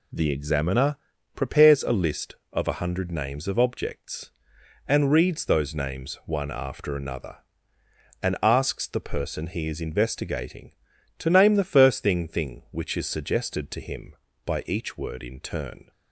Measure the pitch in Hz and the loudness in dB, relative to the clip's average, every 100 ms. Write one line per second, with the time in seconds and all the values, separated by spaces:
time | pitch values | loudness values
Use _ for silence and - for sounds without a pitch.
0 | _ 82 76 69 73 76 80 104 143 143 | _ -2 0 0 0 0 2 2 0 -2
1 | _ _ _ - 131 151 151 147 - 110 | _ _ _ -6 -2 8 8 8 2 0
2 | 85 - - - _ 87 78 73 87 87 | 0 -2 -10 -16 _ -2 -2 -2 -2 -2
3 | 90 82 69 71 98 98 123 - - - | -4 -4 -4 -6 -4 2 0 0 -8 -8
4 | - - - _ _ _ - _ - 147 | -14 -14 -14 _ _ _ -20 _ 0 2
5 | 143 151 185 165 - 82 73 78 67 67 | 4 4 2 0 2 2 2 -4 -4 -6
6 | 69 - - 76 71 58 67 - 73 71 | -10 -12 -4 -4 -2 -4 -6 -8 -6 -4
7 | 67 65 - - _ _ _ _ _ _ | -4 -8 -10 -16 _ _ _ _ _ _
8 | _ _ 95 95 107 123 131 - - - | _ _ -2 2 4 4 2 -6 -6 -6
9 | - 76 69 - 82 90 80 78 80 87 | -2 -2 -2 -6 -6 -4 -4 -4 -2 0
10 | 113 - 90 67 64 - - _ _ _ | 0 -2 -6 -6 -6 -12 -20 _ _ _
11 | _ _ 165 180 208 208 185 139 131 - | _ _ 4 6 6 4 4 6 6 6
12 | 104 87 80 87 71 60 - 80 80 - | 0 0 -2 -4 -4 -8 -10 -8 -4 -4
13 | - 78 73 104 - 78 69 - - 67 | -4 -6 -2 -2 -2 -8 -6 -10 -8 -10
14 | 50 - _ _ - 78 - 101 - - | -10 -20 _ _ -4 -4 -2 -6 -6 -8
15 | 65 62 62 67 - 82 69 50 50 _ | -8 -8 -10 -12 -6 -6 -6 -10 -20 _
16 | _ | _